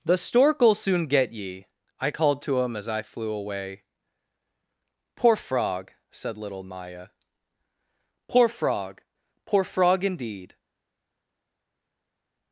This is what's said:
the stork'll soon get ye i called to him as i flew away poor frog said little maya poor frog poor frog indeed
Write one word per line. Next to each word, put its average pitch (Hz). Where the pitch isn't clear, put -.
the 175
stork'll 254
soon 180
get 135
ye 95
i 123
called 143
to 131
him 123
as 104
i 110
flew 110
away 98
poor 226
frog 98
said 110
little 98
maya 90
poor 240
frog 107
poor 196
frog 180
indeed 117